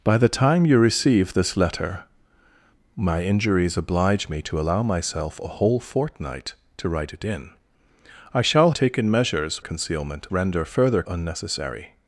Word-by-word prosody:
By 110 0 +4
the 120 0 +5
time 155 +9 +4
you 140 -6 +6
receive 115 -4 +4
this 95 -2 0
letter - - -2 0.9
(my 85 -2 -1
injuries 95 -2 +1
oblige 95 +4 0
me 75 -1 -6
to 80 - -5
allow 85 +7 0
myself 90 -8 -3
a - - -9
whole 115 +5 +1
fortnight 115 - -6 0.2
to - - -4
write 80 -3 -5
it - - -15
in), - - -6 0.8
I 125 - +2
shall 155 +8 +6
taken 130 -5 +1
measures 110 -10 0
concealment 75 -3 -6
render 90 -3 -1
further 130 +3 +2
unnecessary. 85 -3 -6
95 Hz, 145 wpm, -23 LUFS, 85-120 Hz, 0.9 s, you